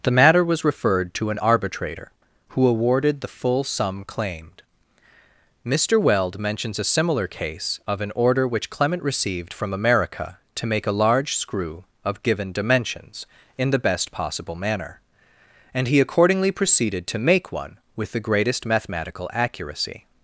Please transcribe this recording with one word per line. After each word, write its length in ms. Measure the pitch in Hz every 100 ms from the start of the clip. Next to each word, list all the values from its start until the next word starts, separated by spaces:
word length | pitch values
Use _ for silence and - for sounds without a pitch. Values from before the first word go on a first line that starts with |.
The 80 | -
matter 320 | 123 143 175
was 200 | 170 165
referred 500 | 156 - 113 92 90
to 140 | - 107
an 80 | 104
arbitrator, 720 | 110 113 101 - 82 82 - _ _ _ _
who 160 | 135 127
awarded 540 | 113 120 131 147 143
the 80 | 127
full 360 | - 127 127
sum 420 | 139 - 101 98 98
claimed. 560 | - 104 82 82 - _ _ _ _ _ _ _ _ _ _
Mister 380 | 117 151 - 226
Weld 380 | 156 101 92 98
mentions 420 | 104 107 113 104
a 60 | 101
similar 420 | - 170 131 92
case 520 | - 80 78 - - -
of 140 | 101
an 100 | 101 -
order 320 | 123 127 131
which 220 | 113 -
Clement 320 | - 143 175
received 500 | 143 - 104 90 85
from 220 | - 101
America 640 | 98 113 120 85 - 85 - _ -
to 100 | 117
make 200 | 107 107
a 60 |
large 440 | 101 107 127 143 -
screw 480 | - 101 85 82 - _ 101
of 160 | 101
given 320 | 120 104 95
dimensions 720 | 92 107 127 113 - - - - _ _ -
"in 140 | 131
the 120 | 131
best 260 | 107 90 -
possible 460 | - 78 - 87 85
manner," 460 | 101 104 90 - _ _ _ _ _ _ _
and 120 | 131 123
he 140 | 139
accordingly 500 | 131 - 175 190 190
proceeded 560 | 185 190 - 113 92 87
to 120 | 107
make 340 | 131 185 -
one 260 | 78 71 - _
with 180 | - 104
the 100 | 120
greatest 420 | 107 104 104 123
mathematical 680 | 117 110 - 85 82 90 90
accuracy. 760 | - 120 - 76 76 - - _ _